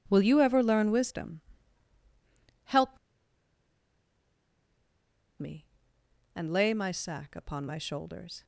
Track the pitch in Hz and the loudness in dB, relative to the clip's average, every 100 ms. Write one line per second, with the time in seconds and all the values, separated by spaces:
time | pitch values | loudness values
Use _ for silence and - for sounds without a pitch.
0 | - 196 202 294 269 262 226 220 214 226 | 4 2 6 6 6 4 4 2 2 0
1 | 254 - - 160 - - _ _ _ _ | -2 -6 -12 -16 -20 -20 _ _ _ _
2 | _ _ _ _ _ _ - 262 262 - | _ _ _ _ _ _ 2 4 4 -4
3 | _ _ _ _ _ _ _ _ _ _ | _ _ _ _ _ _ _ _ _ _
4 | _ _ _ _ _ _ _ _ _ _ | _ _ _ _ _ _ _ _ _ _
5 | _ _ _ _ 143 156 _ _ _ _ | _ _ _ _ -14 -14 _ _ _ _
6 | _ _ _ - 160 180 214 226 190 175 | _ _ _ -10 -4 0 0 0 -4 -6
7 | - 147 143 - - 147 139 151 - 147 | -10 -12 -12 -16 -10 -8 -8 -8 -8 -10
8 | 165 165 175 - | -10 -14 -14 -18